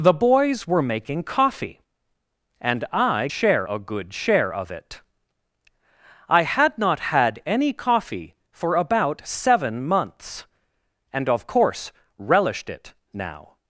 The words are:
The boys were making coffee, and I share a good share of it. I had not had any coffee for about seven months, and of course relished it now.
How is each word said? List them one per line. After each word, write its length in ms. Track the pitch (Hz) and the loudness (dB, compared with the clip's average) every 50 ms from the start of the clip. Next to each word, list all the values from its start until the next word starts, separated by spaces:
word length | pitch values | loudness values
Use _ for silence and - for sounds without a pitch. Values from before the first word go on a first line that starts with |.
The 120 | 151 180 170 | 6 4 4
boys 520 | 151 240 240 254 269 285 285 269 220 - | 6 4 4 4 4 4 0 -2 -4 -2
were 160 | 165 180 175 | 0 0 0
making 440 | 139 123 110 113 - - 139 165 170 | 2 0 -2 -4 -4 -6 -6 -6 -6
coffee, 540 | - - - 269 269 - - - 87 - _ _ _ _ _ _ _ _ _ _ _ _ _ _ _ _ _ | -4 0 2 2 2 0 -4 -10 -10 -10 _ _ _ _ _ _ _ _ _ _ _ _ _ _ _ _ _
and 260 | - 120 120 117 - - | -2 -2 -2 -2 -4 -4
I 360 | - 190 247 240 147 107 120 143 | -2 0 0 0 0 0 -2 -4
share 360 | - - - 214 170 110 92 | -4 0 2 2 2 2 0
a 100 | 85 104 | -2 -6
good 380 | 107 101 - 110 101 92 87 - | -6 -6 -6 -6 -6 -6 -8 -12
share 360 | - - - 214 170 110 95 | -6 0 2 2 2 2 0
of 200 | 80 98 92 - | -4 -6 -8 -8
it. 300 | 90 78 _ _ - - _ _ _ _ _ _ _ _ _ _ _ _ _ _ _ _ _ _ _ _ _ - - _ _ | -10 -14 _ _ -20 -20 _ _ _ _ _ _ _ _ _ _ _ _ _ _ _ _ _ _ _ _ _ -20 -20 _ _
I 140 | - 160 175 | 2 4 4
had 340 | 165 - - 240 294 320 311 | 4 2 2 2 2 2 2
not 360 | 226 214 185 156 - - - 160 | 0 0 0 0 -2 -4 0 2
had 260 | 139 123 113 110 - _ | 4 2 2 0 -4 _
any 260 | 156 208 254 294 294 | -2 -2 0 0 -2
coffee 640 | - - - 247 240 226 - - 113 92 80 78 _ _ _ _ | -2 -4 0 0 0 0 0 -4 -10 -10 -10 -12 _ _ _ _
for 240 | _ - - 170 175 | _ -4 -2 0 0
about 460 | 170 175 143 226 226 180 143 156 - - | 0 0 0 0 0 0 0 -4 -6 -10
seven 580 | - - - - 254 247 208 147 113 107 120 131 | -12 -12 -4 2 2 2 4 2 -4 -4 -4 -2
months, 640 | 151 190 190 135 90 _ _ - - - - - _ _ _ _ _ _ _ _ _ _ _ _ _ - | 0 0 0 0 -2 _ _ -20 -18 -18 -18 -18 _ _ _ _ _ _ _ _ _ _ _ _ _ -6
and 160 | 135 135 131 | -4 0 0
of 160 | 120 113 - | 0 -2 -2
course 460 | - - 247 220 131 - - - - _ _ _ _ _ | 0 2 4 4 4 2 -6 -14 -16 _ _ _ _ _
relished 500 | - 101 110 160 202 196 123 104 - - | -14 0 2 4 4 4 0 -4 -6 -8
it 280 | - 85 - - - _ _ _ _ - | -10 -12 -12 -14 -20 _ _ _ _ -10
now. 440 | 101 95 85 76 76 - - _ _ _ | -8 -8 -8 -10 -14 -18 -20 _ _ _